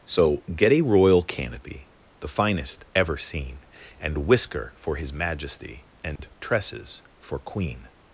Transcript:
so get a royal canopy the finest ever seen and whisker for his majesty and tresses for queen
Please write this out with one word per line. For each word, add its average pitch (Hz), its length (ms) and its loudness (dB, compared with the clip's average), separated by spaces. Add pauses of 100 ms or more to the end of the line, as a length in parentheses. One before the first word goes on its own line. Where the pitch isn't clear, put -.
so 78 380 2 (120)
get 104 160 4
a 156 100 6
royal 95 400 8
canopy - 680 -10 (300)
the - 80 -10
finest 98 680 -2
ever 82 240 2
seen 65 420 -6 (400)
and 76 260 -4
whisker 78 500 2
for 76 200 -6
his 73 180 -8
majesty 76 720 -8 (180)
and 76 240 -8 (120)
tresses - 640 -4 (160)
for - 200 -8
queen 64 500 -6 (260)